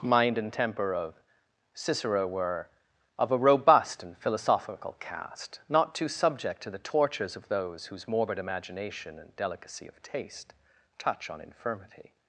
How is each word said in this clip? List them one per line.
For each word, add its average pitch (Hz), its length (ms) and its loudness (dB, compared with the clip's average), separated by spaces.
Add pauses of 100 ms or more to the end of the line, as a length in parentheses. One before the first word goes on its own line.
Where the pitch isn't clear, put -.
mind 120 340 6
and 110 140 -4
temper 104 420 -2
of 85 280 -6 (520)
Cicero 104 540 0
were 90 420 -2 (480)
of 117 140 2
a 127 60 4
robust 139 640 6
and 87 160 -14
philosophical 107 840 0
cast, - 600 -12 (100)
not - 240 2
too 160 140 -4
subject 143 560 0
to 110 80 -10
the 98 80 -10
tortures 139 560 0
of - 140 -14
those 90 360 -2
whose 95 220 -12
morbid 110 320 0
imagination 92 800 -8
and 80 160 -20
delicacy - 540 -8
of - 140 -20
taste - 520 -10 (440)
touch - 320 -4
on 78 120 -10
infirmity. - 720 -10 (140)